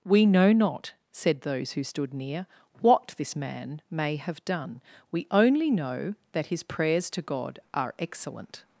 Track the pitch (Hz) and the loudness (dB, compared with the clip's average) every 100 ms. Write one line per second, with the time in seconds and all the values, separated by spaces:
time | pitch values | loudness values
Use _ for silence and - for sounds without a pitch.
0 | 185 202 214 185 190 220 202 131 - _ | 6 6 8 8 6 6 2 -2 -12 _
1 | _ - 175 143 147 131 131 - 135 - | _ -2 -2 0 -2 -4 -4 -6 -6 -6
2 | 139 135 135 156 185 _ _ _ 226 254 | -6 -6 -8 -10 -10 _ _ _ 4 4
3 | - - 147 147 135 127 123 151 _ 160 | 2 -8 -8 -6 -8 -8 -10 -12 _ -4
4 | 151 151 180 156 - 175 165 117 _ - | -2 -4 -6 -8 -6 -6 -6 -14 _ -20
5 | _ 170 - 196 233 294 320 208 135 127 | _ -8 2 4 4 4 2 0 -2 -4
6 | 147 208 _ 160 151 170 - - 156 165 | -6 -8 _ -6 -4 -6 -6 -2 0 0
7 | - - 151 139 131 - _ - 123 - | -2 -8 -6 -6 -6 -12 _ -6 -6 -6
8 | 170 - - 113 - - _ _ | -8 -8 -10 -12 -16 -18 _ _